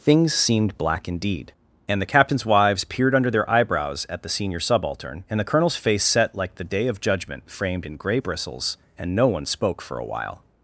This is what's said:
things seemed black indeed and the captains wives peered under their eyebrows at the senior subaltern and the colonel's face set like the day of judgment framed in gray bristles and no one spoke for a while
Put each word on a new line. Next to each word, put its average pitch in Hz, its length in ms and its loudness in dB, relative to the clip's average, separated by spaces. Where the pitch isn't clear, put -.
things 156 320 6
seemed 110 460 2
black 80 280 -2
indeed 87 460 -4
and 101 140 0
the 92 60 -2
captains 139 360 4
wives 101 420 4
peered 131 280 0
under 127 160 2
their 110 180 0
eyebrows 85 600 0
at 85 140 -8
the 82 60 -10
senior 95 300 -4
subaltern 80 720 -2
and 107 100 -2
the 104 40 -2
colonel's 160 320 2
face 107 280 0
set - 320 2
like 92 200 -6
the - 80 -10
day 98 240 -2
of 107 120 -4
judgment 85 520 -4
framed 90 340 -4
in 76 120 -10
gray 101 200 0
bristles 78 600 -4
and 87 160 -4
no 120 140 4
one 80 180 -2
spoke - 360 -4
for 64 160 -10
a 58 80 -6
while 55 360 -8